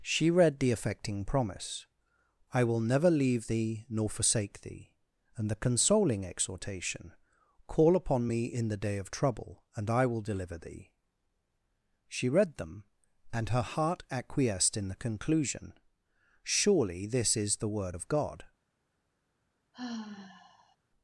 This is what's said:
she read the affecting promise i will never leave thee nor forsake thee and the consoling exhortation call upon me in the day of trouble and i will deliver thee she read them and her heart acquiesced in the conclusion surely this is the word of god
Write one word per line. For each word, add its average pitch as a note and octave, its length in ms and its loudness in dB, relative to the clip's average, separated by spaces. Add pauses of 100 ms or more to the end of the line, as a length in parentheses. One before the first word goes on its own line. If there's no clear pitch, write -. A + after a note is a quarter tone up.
she - 300 2
read E3 280 6
the B2+ 120 4
affecting G#2 540 -4
promise - 600 -2 (640)
i B2+ 120 2
will A#2 160 2
never C3 320 4
leave C3 340 2
thee A2+ 420 -2
nor A2 220 0
forsake - 520 0
thee F#2 340 -16 (420)
and G#2+ 120 -2
the G#2+ 120 -4
consoling B2+ 640 2
exhortation - 880 -8 (540)
call D#3+ 280 6
upon B2+ 320 0
me A#2 200 0
in A#2 240 -2
the G#2 80 -2
day G2+ 200 -2
of F#2+ 140 -8
trouble - 540 -4 (100)
and G#2+ 160 -4
i B2+ 160 4
will A#2 140 -2
deliver F#2+ 360 -6
thee - 360 -16 (1120)
she - 220 -4
read E3+ 260 2
them E2+ 300 -12 (480)
and A2+ 160 -2
her B2 120 2
heart D#3 480 -2
acquiesced A#2+ 680 0
in G2 100 -4
the F#2 80 -6
conclusion A#2 800 -2 (680)
surely G#2 640 2
this A2+ 300 0
is G#2 220 0
the A2 120 -2
word F#2+ 280 -4
of F2 120 -10
god C#3+ 400 -4 (2500)